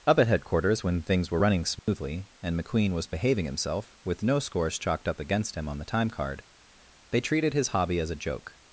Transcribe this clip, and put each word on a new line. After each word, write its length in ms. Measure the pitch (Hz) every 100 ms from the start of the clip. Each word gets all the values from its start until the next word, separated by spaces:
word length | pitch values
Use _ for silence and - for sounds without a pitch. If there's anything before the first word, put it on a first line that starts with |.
| -
Up 100 | 151
at 100 | 113
headquarters 560 | 95 - 82 90 110
when 200 | 92 87
things 260 | 82 92 82
were 100 | 85
running 280 | 101 92
smoothly 640 | 78 - - 101 71 82 95 -
and 200 | 90 82
McQueen 320 | - 113 104
was 160 | 85 -
behaving 380 | 82 123 117 76
himself 500 | 67 78 85 - -
with 180 | 92 85
no 160 | 110 143
scores 400 | - 92 80 -
chalked 300 | 92 80 -
up 100 | 82
against 380 | 76 101 104 -
him 120 | 73
on 100 | 71
the 60 |
time 240 | - 113 113
card 360 | - 69 67 - _ - - - - -
they 100 | 120
treated 320 | - 156 156
his 140 | 143 131
hobby 300 | 98 87 87
as 120 | 80
a 60 | 78
joke. 420 | - 65 - - -